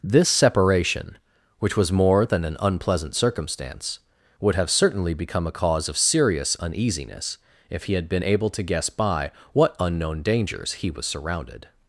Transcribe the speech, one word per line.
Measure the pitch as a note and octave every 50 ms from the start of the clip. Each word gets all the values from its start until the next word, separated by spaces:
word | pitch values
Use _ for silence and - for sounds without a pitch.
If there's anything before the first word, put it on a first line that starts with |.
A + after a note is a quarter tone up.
| -
This | G2 A2 D3+ F3+ -
separation, | - - - A#2+ - G2+ F#2+ F#2+ F#2+ F2+ E2+ - - - - E2 - - _ _ _ _ _ _ _ _
which | - G2 -
was | A2 F#2+ E2
more | F#2+ F#2+ F#2+ F#2+ F#2+ G2+ A2+
than | - G#2+ F2 E2
an | D#2+ D2+ -
unpleasant | - G2 F#2+ E2+ - - F#2 E2 D2+ D2 -
circumstance, | - A#2+ A#2+ - - D#2 C#2 - - C2+ B1+ A#1 - - - - - _ _ _ _ _ _ _ _
would | G2 G#2 F#2
have | F#2+ F2+ E2+
certainly | - - G3 F#3 - G2+ F2+ E2+
become | E2 D#2 F2+ - - F#2 E2+
a | D#2+ -
cause | - F2+ E2 D#2+ D#2+ D#2 -
of | D#2
serious | - - - - D#3+ D3 A2+ E2+ C#2+ C2 - -
uneasiness | - E2+ E2+ - F#2+ A#2 A#2+ F#2 D2+ C2+ A1 G1+ - - - - _ _ _ _ _ _ _
if | - F#2+ -
he | - G2
had | F2+ E2+
been | D#2+ F#2 F2+ -
able | F#2+ G2+ G2+ G#2+ G#2
to | - - F#2+
guess | E2+ F2+ D#2+ - -
by | _ - A2 G2+ F2+ D2+ C#2+ C#2 _ - - _
what | _ C#3 D#3 - - -
unknown | F2+ F2 E2+ E2 E2 D#2 D#2+ D#2
dangers | D#2 A2 A2 A#2 G#2+ - - - - -
he | - - - F2+
was | C#2 - -
surrounded. | - - D2 D2 D#2+ F2 E2+ C2+ B1 - - - - _ _ _